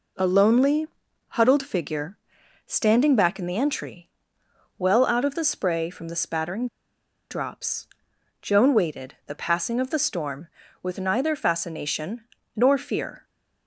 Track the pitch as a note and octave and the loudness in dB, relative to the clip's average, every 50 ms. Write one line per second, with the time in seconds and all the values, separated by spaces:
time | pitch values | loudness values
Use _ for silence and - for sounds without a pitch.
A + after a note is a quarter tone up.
0 | _ _ _ - F#3+ F#3 F#3 G3 G3+ A3 A#3 B3 C4 C#4+ D4 D4+ D#4 - _ _ | _ _ _ -2 0 2 4 4 6 6 6 4 4 4 2 0 -2 -4 _ _
1 | _ _ _ _ _ _ - - A3+ A#3+ C4+ C#4 - - - F3 D3 - D#3 D3+ | _ _ _ _ _ _ 0 2 4 4 4 2 0 -4 -4 -4 -4 -4 -6 -6
2 | D3 D#3+ G#3 _ _ _ _ _ _ _ _ _ _ - - - - G#3+ A3 B3 | -6 -8 -10 _ _ _ _ _ _ _ _ _ _ -4 -4 0 2 4 4 4
3 | C4 D4+ C4+ A3 F#3 E3+ - - F3 F3 F3 G#3 C4+ D4 - - - C3 - - | 4 4 4 4 4 2 0 -2 -6 -4 -2 -2 -2 -2 -2 -4 -8 -10 -12 -16
4 | - _ _ _ _ _ _ _ _ _ _ _ _ _ _ _ F#3 F#3 F#3+ A#3+ | -20 _ _ _ _ _ _ _ _ _ _ _ _ _ _ _ 0 2 4 4
5 | C4 - A#3+ A#3+ B3 C#4+ C4+ E4+ D#4+ - - _ - F3+ E3 E3 E3 E3+ - - | 2 2 0 0 0 -2 -2 -2 -2 -2 -2 _ -2 -2 0 0 -4 -6 -6 -8
6 | E3+ E3 E3+ - - - F3+ D#3+ D#3+ E3+ F#3 A3+ B3 A#3+ _ _ _ _ _ _ | -10 -8 -6 -6 -6 -4 -4 -4 -4 -4 -4 -6 -6 -6 _ _ _ _ _ _
7 | _ _ _ _ _ _ - D#3 C3+ B2+ - _ - - - - - _ _ _ | _ _ _ _ _ _ -6 -6 -6 -6 -8 _ -8 -6 -6 -8 -10 _ _ _
8 | _ _ _ _ _ _ _ _ - - G3+ G3+ A#3 D4 C4+ A3 F3+ D#3+ - C3 | _ _ _ _ _ _ _ _ -4 2 4 4 4 6 4 2 2 0 -4 -10
9 | C3 C3 - _ _ - D3+ - - - E3+ F3 - - A#3 A#3+ C4 C4 - C#4+ | -12 -12 -16 _ _ -12 -10 -8 -2 -2 0 0 0 -2 -2 -2 -2 -2 -2 -2
10 | - - - F3+ D3+ C#3+ C3+ C#3+ E3 _ _ - - - _ _ - F#3 F3+ - | -2 -2 -2 -4 -4 -4 -6 -8 -10 _ _ -20 -20 -20 _ _ -6 -6 -4 -2
11 | F#3 F#3+ F#3+ A#3 C#4 D#4 D#4 - - F#3 E3+ E3+ - F3 D#3+ D3+ D3 D3 - - | -2 0 0 0 0 -2 -2 0 0 0 0 0 -4 -6 -6 -8 -6 -6 -6 -6
12 | D#3 F3 A3 A#3+ _ _ _ _ _ _ _ G#3+ A#3+ C4 C#4 B3+ - - A3 D#3+ | -4 -6 -6 -10 _ _ _ _ _ _ _ 2 2 4 4 2 -2 -4 -4 -4
13 | A#2+ - - - _ _ _ _ _ _ _ _ _ | -4 -6 -10 -18 _ _ _ _ _ _ _ _ _